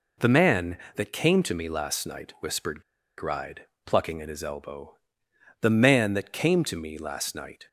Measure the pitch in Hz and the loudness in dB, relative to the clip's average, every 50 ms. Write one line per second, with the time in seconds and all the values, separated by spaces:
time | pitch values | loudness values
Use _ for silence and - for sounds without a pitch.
0 | _ _ _ _ - 117 123 147 180 180 120 90 87 87 87 - - - _ - | _ _ _ _ 2 6 6 6 6 6 4 2 0 -4 -8 -10 -14 -12 _ -8
1 | 104 - - - - 160 185 190 - - 87 82 82 80 80 78 73 71 - - | -6 -6 -6 0 2 4 4 4 2 0 -4 -4 -4 -4 -4 -4 -4 -4 -6 -6
2 | - 82 69 69 - - - _ - 78 - - _ 85 78 78 _ _ _ _ | -6 -8 -10 -12 -14 -16 -14 _ -8 -6 -6 -6 _ -6 -8 -8 _ _ _ _
3 | _ _ _ - - 78 73 69 69 71 71 - - _ _ _ _ - - 98 | _ _ _ -8 -6 -6 -4 -6 -6 -10 -14 -18 -20 _ _ _ _ 0 0 0
4 | - - 82 80 76 76 76 76 82 76 71 71 - - 71 71 73 - _ _ | 0 0 -8 -8 -10 -10 -10 -8 -8 -8 -8 -10 -12 -14 -14 -14 -16 -18 _ _
5 | _ _ _ _ _ _ _ _ _ - - _ - 113 110 110 120 135 139 123 | _ _ _ _ _ _ _ _ _ -20 -8 _ 2 4 6 6 6 6 6 6
6 | 110 101 101 101 95 - - - - 160 185 180 156 - 98 85 78 78 78 78 | 4 2 0 -2 -4 -6 -6 0 2 2 2 2 0 -2 -6 -8 -8 -10 -10 -10
7 | 78 73 69 69 - - - 80 69 69 73 _ - _ | -10 -10 -8 -6 -8 -8 -8 -10 -14 -14 -16 _ -20 _